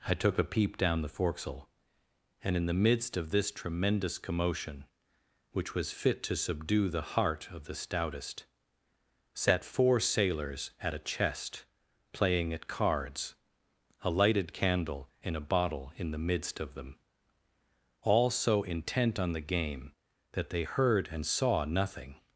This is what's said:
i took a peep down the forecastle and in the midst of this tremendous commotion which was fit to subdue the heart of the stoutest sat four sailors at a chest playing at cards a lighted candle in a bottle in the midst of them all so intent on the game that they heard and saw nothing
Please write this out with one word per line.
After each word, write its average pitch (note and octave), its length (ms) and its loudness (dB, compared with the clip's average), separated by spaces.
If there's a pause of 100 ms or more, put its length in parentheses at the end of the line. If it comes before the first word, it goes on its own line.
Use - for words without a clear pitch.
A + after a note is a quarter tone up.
i F#2 80 4
took G2 240 2
a F2 40 2
peep G2+ 340 0
down E2 260 2
the D2+ 60 -4
forecastle D#2+ 600 -4 (760)
and F#2 140 2
in F2 80 2
the F2 160 2
midst A#2 360 2
of E2 120 -4
this G2+ 220 2
tremendous F#2 680 0
commotion E2+ 680 -2 (680)
which - 240 -2
was E2+ 160 -2
fit - 320 0
to - 120 -2
subdue F2 540 0
the D#2+ 140 -2
heart E2+ 480 -2
of D#2+ 140 -10
the D#2 100 -6
stoutest D#2+ 680 -4 (920)
sat - 280 2
four B2+ 360 4
sailors D2+ 720 0 (100)
at D#2+ 140 -2
a F2 40 -6
chest - 680 -4 (480)
playing F2+ 380 2
at E2 160 -6
cards D2 680 -2 (680)
a F#2+ 80 2
lighted G2 440 2
candle E2 540 0 (140)
in E2+ 140 -2
a D#2 60 -2
bottle D2+ 540 0
in E2+ 140 -4
the D#2 140 -4
midst E2+ 360 -2
of C#2+ 140 -8
them C#2 240 -12 (1040)
all A#2 300 4
so G#2+ 320 2
intent G#2 560 0
on F2+ 160 0
the D#2+ 80 -2
game D2+ 500 -4 (400)
that F2 160 -4
they F2 160 -2
heard A2+ 500 2
and D#2+ 140 -4
saw G2+ 400 2
nothing D2+ 520 -2 (180)